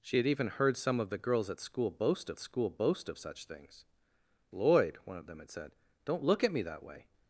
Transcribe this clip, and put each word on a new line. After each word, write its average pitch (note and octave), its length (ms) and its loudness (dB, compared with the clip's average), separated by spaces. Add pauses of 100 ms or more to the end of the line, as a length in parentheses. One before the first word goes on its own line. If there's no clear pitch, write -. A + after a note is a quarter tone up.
She - 160 0
had A#2+ 80 4
even C#3 220 2
heard C3+ 280 2
some B2 240 0
of G#2 100 -2
the G2+ 80 -4
girls A2+ 320 0
at F#2+ 100 -6
school A#2 320 -2
boast C#3 380 0
of D#2+ 100 -8
school A2+ 320 -2
boast B2+ 380 0
of E2 100 -8
such - 280 -12
things. D2 380 -16 (680)
"Lloyd!" A2 500 4
one F#2 140 -10
of D#2 80 -12
them D#2+ 140 -14
had D#2 120 -18
said, D2+ 240 -12 (300)
"don't D#3+ 180 -2
look F#3+ 200 4
at A3 80 2
me C3 100 0
that D#2 200 -6
way. D2+ 260 -16 (220)